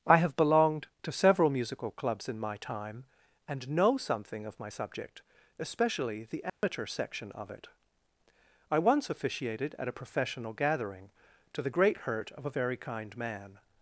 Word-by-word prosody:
I 165 - +11
have 170 -3 +2
belonged 155 -1 +6 0.2
to 160 - -4
several 185 -3 +7
musical 125 -4 -3
clubs - - -3
in 110 - -5
my 105 -1 -4
time, 105 +4 -8 0.4
and 135 -3 -6
know 195 - +5
something 110 - -4
of 105 - -12
my 105 - -8
subject, 105 - -9 0.4
especially 115 - -1
the - - -6
amateur - - -3
section - - -5
of - - -11
it. - - -13 1.0
I 150 - +3
once 250 - +5
officiated 130 +2 -3
at 130 - -4
a 125 - -5
professional 130 -3 -3
gathering 105 -9 -1 0.4
to 150 - -3
the 140 - -2
great 190 +7 +5
hurt 110 -1 -4
of 145 -1 -14
a 145 - -3
very 125 -3 -1
kind 110 -3 -8
man. 100 -4 -7
130 Hz, 165 wpm, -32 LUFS, 110-155 Hz, 1.0 s, I